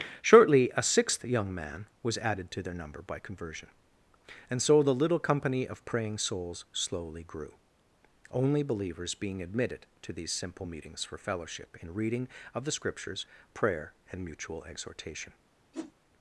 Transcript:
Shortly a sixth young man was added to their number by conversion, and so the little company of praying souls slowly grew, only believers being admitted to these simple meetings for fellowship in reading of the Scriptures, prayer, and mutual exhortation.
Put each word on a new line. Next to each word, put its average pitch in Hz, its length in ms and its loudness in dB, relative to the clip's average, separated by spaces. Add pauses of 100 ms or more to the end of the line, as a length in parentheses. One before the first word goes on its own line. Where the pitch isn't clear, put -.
(200)
Shortly 147 540 10
a 120 80 2
sixth - 420 2
young 110 280 0
man 82 340 -8 (160)
was 107 140 0
added 101 340 -2
to 98 120 -6
their 90 100 -6
number 76 280 -10
by 76 180 -8
conversion, 85 500 -10 (800)
and 123 120 -2
so 151 220 8
the 135 120 4
little 165 240 2
company 135 480 0
of - 180 -12
praying 107 320 -2
souls 87 540 -4
slowly 82 520 -4
grew, 80 320 -10 (720)
only 139 340 2
believers 98 520 -4
being 95 260 -4
admitted 90 460 -4 (160)
to 98 100 -10
these 82 180 -8
simple 90 340 -6
meetings 80 380 -10
for - 140 -10
fellowship - 640 -8
in 85 140 -12
reading 113 340 -2 (240)
of 123 120 -4
the 147 80 -2
Scriptures, - 540 -6 (260)
prayer, 82 400 -2 (180)
and 92 140 -8
mutual 80 400 -10
exhortation. - 680 -12 (880)